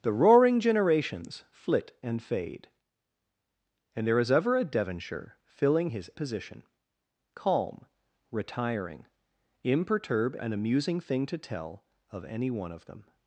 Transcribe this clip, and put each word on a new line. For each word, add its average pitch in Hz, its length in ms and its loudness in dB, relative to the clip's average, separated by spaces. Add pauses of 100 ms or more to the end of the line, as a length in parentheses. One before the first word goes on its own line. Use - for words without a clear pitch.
The 117 80 0
roaring 233 480 8
generations 185 920 0
flit - 500 -2
and 117 220 -4
fade,' 87 460 -6 (1300)
and 110 120 -2
there 113 100 4
is 120 140 2
ever 202 260 4
a 254 60 0
Devonshire 92 840 -4
filling 156 460 0
his 110 260 -8
position, 120 480 -8 (720)
calm, - 520 -2 (460)
retiring, 110 760 -4 (600)
imperturb 131 720 0
an 113 160 -4
amusing 131 460 0
thing 135 280 -2
to 165 100 -8
tell 82 480 -10 (260)
of 92 140 -10
any 123 240 -4
one 98 220 -6
of 82 160 -14
them. 98 200 -18 (200)